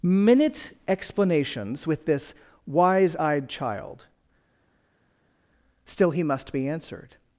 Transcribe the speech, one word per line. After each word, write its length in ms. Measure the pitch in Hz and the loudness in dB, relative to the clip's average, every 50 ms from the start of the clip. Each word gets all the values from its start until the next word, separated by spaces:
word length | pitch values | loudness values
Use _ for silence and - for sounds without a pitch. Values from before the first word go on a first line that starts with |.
| - | 2
minute 680 | 175 185 196 202 220 247 262 302 311 - - - - - _ _ | 2 2 4 6 6 6 6 6 2 0 -6 -14 -14 -18 _ _
explanations 1000 | - 190 - - - - - 202 185 170 151 139 - - 123 101 101 127 151 - | -4 -4 -4 -4 -6 0 0 2 2 2 2 0 -2 -6 -6 -6 -6 -8 -6 -4
with 200 | 165 156 - - | -4 -4 -2 0
this 280 | 160 147 139 - - - - - _ _ _ _ | -2 -2 -2 -2 -10 -16 -18 -20 _ _ _ _
wise 500 | - 139 165 180 185 190 190 190 175 160 | -2 2 2 4 4 4 4 4 2 2
eyed 340 | 160 160 151 147 147 135 | 0 0 0 0 -2 -4
child. 580 | 123 - - 143 120 104 95 - - - - - _ _ _ _ _ _ _ _ _ _ _ _ _ _ _ _ _ _ _ _ _ _ _ _ _ _ _ _ _ _ _ _ _ _ _ _ | -6 -8 -6 -6 -6 -6 -8 -10 -14 -16 -18 -20 _ _ _ _ _ _ _ _ _ _ _ _ _ _ _ _ _ _ _ _ _ _ _ _ _ _ _ _ _ _ _ _ _ _ _ _
Still 260 | - - - 196 170 | -16 0 0 2 2
he 120 | 143 175 165 | 2 0 -2
must 300 | 147 135 131 - - | -2 -2 -4 -4 -6
be 160 | - 139 131 | -6 -4 -4
answered. 480 | 139 156 165 - - 107 - - - - _ _ _ _ | -4 -6 -6 -10 -12 -14 -16 -18 -20 -20 _ _ _ _